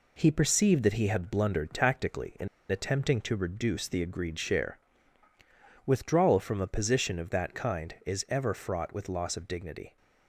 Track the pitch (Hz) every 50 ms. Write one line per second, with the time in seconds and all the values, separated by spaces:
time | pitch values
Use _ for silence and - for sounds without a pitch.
0 | _ _ _ - - 156 151 - 151 - - - 214 208 185 143 107 104 104 113
1 | 110 98 107 98 87 - - 101 107 104 92 80 76 78 - - 127 127 135 -
2 | - 87 - 67 62 - - - - 98 _ _ _ - 98 - - - 135 139
3 | 139 - 139 110 - - 117 101 92 87 90 110 117 117 85 - - - - 90
4 | 85 90 90 90 87 82 80 80 - - 101 78 53 50 - _ _ _ _ _
5 | _ _ _ _ _ _ _ _ - _ _ _ - - - - _ - 135 -
6 | - - 156 165 185 175 110 92 - - 113 98 92 - - - 104 104 123 127
7 | - - 95 85 82 - - 92 87 - - - - 123 98 82 78 85 - -
8 | - - 98 92 - - 123 139 131 113 92 - - - 95 85 80 - - 101
9 | 101 - 92 87 87 87 - - 87 - 90 85 92 82 - - - - _ _
10 | _ _ _ _ _